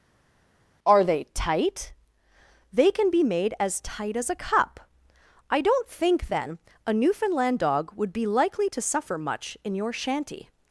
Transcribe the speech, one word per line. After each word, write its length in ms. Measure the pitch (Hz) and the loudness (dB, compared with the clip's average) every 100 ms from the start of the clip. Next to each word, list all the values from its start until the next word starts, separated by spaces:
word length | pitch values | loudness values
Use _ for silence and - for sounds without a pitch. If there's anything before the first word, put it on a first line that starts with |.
| _ _ _ _ _ _ _ _ | _ _ _ _ _ _ _ _
"Are 200 | - 202 | 4 6
they 220 | 180 156 - | 6 0 -4
tight?" 580 | - 175 160 339 - - - _ _ _ _ _ _ _ | -4 -2 0 0 -4 -16 -18 _ _ _ _ _ _ _
"They 180 | 190 339 | 4 4
can 200 | 403 403 | 4 2
be 120 | 339 | 2
made 300 | 277 170 202 - | 2 0 -2 -2
as 220 | 196 - | -4 -4
tight 360 | - - 214 | -10 -8 -6
as 140 | 226 254 | -4 -4
a 60 | |
cup." 480 | 349 - 440 - - - _ _ _ _ _ _ | -6 0 0 0 -6 -20 _ _ _ _ _ _
"I 140 | 277 | 0
don't 260 | 330 523 466 | 2 2 -2
think, 380 | - 339 359 - | -2 2 2 0
then, 320 | 160 127 165 _ _ | -4 -4 -12 _ _
a 80 | - | -2
Newfoundland 680 | 220 277 415 427 311 254 254 | 2 2 2 0 0 0 0
dog 340 | 156 139 160 | 0 0 -2
would 200 | - 208 | -6 -6
be 140 | 220 220 | -2 0
likely 420 | 220 349 - 403 | 0 0 0 -2
to 120 | - | -2
suffer 340 | - 302 - 165 | -4 -4 -4 -6
much 400 | 151 117 - - | -4 -6 -10 -12
in 120 | 214 | -6
your 160 | 190 220 | -4 -6
shanty." 600 | 226 - 277 294 - - _ _ | -6 -4 -4 -6 -12 -16 _ _